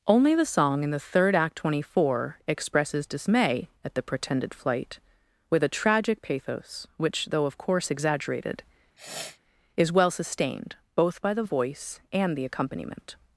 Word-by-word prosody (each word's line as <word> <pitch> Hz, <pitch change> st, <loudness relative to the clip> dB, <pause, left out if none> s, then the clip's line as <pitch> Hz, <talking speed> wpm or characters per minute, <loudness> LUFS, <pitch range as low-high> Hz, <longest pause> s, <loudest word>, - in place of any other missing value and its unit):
Only 250 Hz, +9 st, +7 dB
the 325 Hz, -1 st, +4 dB
song 145 Hz, -, +3 dB
in 145 Hz, -, -1 dB
the 145 Hz, -1 st, -2 dB
third 185 Hz, +6 st, +4 dB
act 160 Hz, -2 st, +2 dB
twenty 150 Hz, +1 st, +1 dB
four 135 Hz, +3 st, -2 dB
expresses 150 Hz, -1 st, 0 dB
dismay 200 Hz, -, +1 dB
at -, -, -9 dB
the 130 Hz, -, 0 dB
pretended 135 Hz, 0 st, -3 dB
flight -, -, -3 dB, 0.5 s
with 165 Hz, -1 st, +4 dB
a 145 Hz, -, +5 dB
tragic 215 Hz, -, +2 dB
pathos, 135 Hz, -3 st, -6 dB
which, 160 Hz, 0 st, 0 dB
though 150 Hz, -1 st, +1 dB
of 140 Hz, -2 st, -3 dB
course 180 Hz, -4 st, 0 dB
exaggerated, 150 Hz, 0 st, -2 dB, 1.1 s
is 170 Hz, -1 st, +3 dB
well 180 Hz, 0 st, +6 dB
sustained, 170 Hz, 0 st, -4 dB, 0.2 s
both 170 Hz, +1 st, +2 dB
by 200 Hz, 0 st, +1 dB
the 230 Hz, +1 st, -1 dB
voice 140 Hz, -, -3 dB
and 185 Hz, -5 st, +1 dB
the 130 Hz, -, -3 dB
accompaniment. 135 Hz, +1 st, -7 dB
155 Hz, 155 wpm, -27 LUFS, 145-190 Hz, 1.1 s, Only